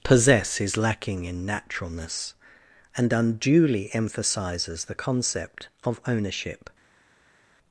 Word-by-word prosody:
Possess 120 -5 +6
is 100 0 -1
lacking 110 -4 -1
in 90 +1 -7
naturalness 85 -5 -6 0.6
and 120 -1 +2
unduly 115 0 +3
emphasizes 90 -6 -2
the - - -10
concept 125 -2 -3 0.2
of 120 -2 -3
ownership. 105 -6 -4
110 Hz, 95 wpm, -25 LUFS, 95-120 Hz, 0.6 s, Possess